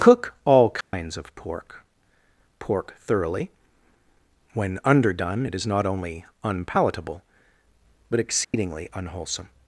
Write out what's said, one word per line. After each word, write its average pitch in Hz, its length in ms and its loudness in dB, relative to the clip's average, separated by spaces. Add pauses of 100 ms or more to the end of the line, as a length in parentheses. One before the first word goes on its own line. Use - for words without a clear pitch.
Cook 240 320 6 (120)
all 131 260 8
kinds 82 440 -8
of - 200 -14
pork - 480 -12 (720)
pork - 380 -4 (100)
thoroughly. 101 460 -2 (1040)
When 98 280 -2
underdone 107 640 2
it 127 100 -6
is 98 140 -6
not 101 180 0
only 87 400 -6 (200)
unpalatable, 90 800 -2 (840)
but 117 120 0
exceedingly 90 760 -4
unwholesome. 90 540 -10 (180)